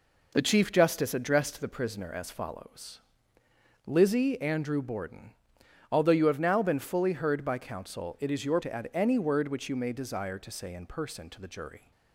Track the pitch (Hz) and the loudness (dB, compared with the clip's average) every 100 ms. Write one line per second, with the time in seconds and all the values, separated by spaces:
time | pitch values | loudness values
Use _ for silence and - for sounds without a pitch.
0 | _ _ _ - - 214 196 180 165 - | _ _ _ 0 4 4 4 6 4 4
1 | 135 131 123 143 143 - 131 - 120 104 | -2 -2 2 2 2 -6 -8 -4 -4 -4
2 | 90 90 90 - 82 - - - - - | -6 -6 -8 -8 -8 -8 -14 -16 -18 -18
3 | _ _ _ _ _ _ _ _ - 147 | _ _ _ _ _ _ _ _ 0 6
4 | 196 240 269 254 143 156 147 147 123 107 | 6 6 0 0 -2 -2 0 -2 -2 -6
5 | 82 - - _ _ _ - - _ 143 | -6 -10 -20 _ _ _ -20 -20 _ 4
6 | 156 160 156 139 165 208 185 143 - 180 | 6 6 6 4 2 4 2 0 0 0
7 | 185 165 151 143 139 127 - 95 95 - | 0 0 0 0 -2 -4 -6 -10 -8 -8
8 | 87 - 139 139 135 165 - 117 - 165 | -8 -4 -2 -2 0 0 0 -6 -4 0
9 | 214 254 151 143 147 139 - 131 123 120 | 2 2 2 0 0 -4 -4 -2 -2 -4
10 | 123 98 98 95 - - 92 90 87 - | -6 -4 -4 -6 -10 -10 -10 -10 -10 -8
11 | 147 - 82 - 92 - 78 - _ _ | -8 -10 -14 -14 -14 -10 -12 -14 _ _
12 | _ | _